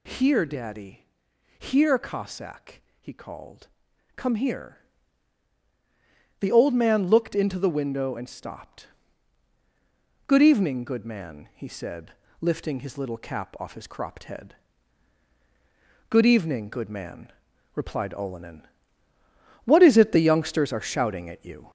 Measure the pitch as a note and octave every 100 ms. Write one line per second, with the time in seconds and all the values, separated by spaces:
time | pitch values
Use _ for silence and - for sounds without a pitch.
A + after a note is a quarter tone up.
0 | - - C4 C4+ D3+ C#3 A#2 G#2+ G2 -
1 | _ _ _ _ _ _ - C4 D#4 C4
2 | - C3 G#2 - F#2 - - - _ _
3 | - B2 - E2 D2+ - - _ _ _
4 | _ - B3+ A3 C4 A#2+ B1 _ _ _
5 | _ _ _ _ _ _ _ _ _ _
6 | _ _ _ _ F#3+ A#3 C#4 A#3+ A#3 G#3+
7 | F3+ A3+ A3+ G3+ G3 F#3 F#3 D3 C#3+ C3+
8 | C3+ A#2 B2 - A2+ - - - - _
9 | _ _ _ _ _ _ _ _ _ _
10 | _ _ - C#4 D4+ B3 F3 B2+ A#2+ B2+
11 | A2 G#2+ E2+ D2+ - _ C3 - A2 E2+
12 | D#2+ _ _ _ E3+ D#3+ - C3+ C3+ C3+
13 | C3 A2+ - A#2+ F#2+ - F2+ A2 - -
14 | F2 - - - - _ _ _ _ _
15 | _ _ _ _ _ _ _ _ _ _
16 | _ A3+ A#3 A#3+ E3 B2+ G#2 B2+ G2+ G#2
17 | F2 F2 - _ _ _ _ - - C3
18 | G2+ F#2 G2 F2 E2+ D#2+ - _ _ _
19 | _ _ _ _ _ _ - E4 F4 A3
20 | A3 E3+ D#3+ D#3 D#3 - C#3+ A2+ - D3+
21 | A#2 F#2+ F2 E2+ F2 D2+ C#2+